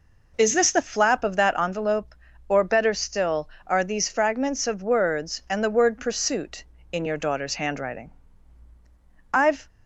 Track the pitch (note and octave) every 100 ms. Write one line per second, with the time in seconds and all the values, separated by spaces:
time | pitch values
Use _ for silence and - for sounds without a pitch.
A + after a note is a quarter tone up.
0 | _ _ _ - A3 D4+ - - - G#3
1 | G#3 B3 G#3+ F#3+ G3 - F3 F#3+ G#3 G#3+
2 | G#3+ - - - - G3+ F#3+ A3+ A3 G#3
3 | - G3+ F3 D#3 D3+ - - F#3 F#3 G#3+
4 | - - G#3+ A3+ C#4 C#4 A#3+ G#3 G3 A#3+
5 | F3+ D3+ D#3+ - - G3 A3 A3 A#3 A3+
6 | A#3+ - - A#3+ C#3+ - - - - E3+
7 | D#3+ D3+ D#3 C#3 C#3 - D3 C#3+ C3 A2+
8 | A#2+ - - - - - - - _ _
9 | _ _ _ B3+ D4+ C#4 - _